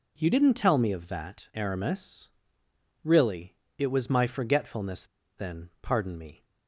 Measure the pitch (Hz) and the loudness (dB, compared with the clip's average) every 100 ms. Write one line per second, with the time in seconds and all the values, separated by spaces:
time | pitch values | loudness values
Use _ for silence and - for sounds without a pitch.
0 | _ _ 156 254 285 - 202 143 113 92 | _ _ 2 4 4 4 4 4 2 0
1 | 85 87 80 - - 110 104 95 104 196 | -4 -8 -8 -14 -12 -6 -4 -2 -4 -4
2 | - - - _ _ _ _ _ _ _ | -8 -14 -18 _ _ _ _ _ _ _
3 | 156 165 120 90 87 _ _ - 139 131 | 4 4 4 -2 -12 _ _ -4 0 0
4 | 123 127 123 - 113 143 - 113 98 92 | 0 0 0 -2 0 0 -2 -8 -6 -8
5 | - _ _ _ 92 85 85 _ - 123 | -12 _ _ _ -8 -8 -14 _ -2 -2
6 | 95 82 80 73 _ _ | -2 -10 -12 -18 _ _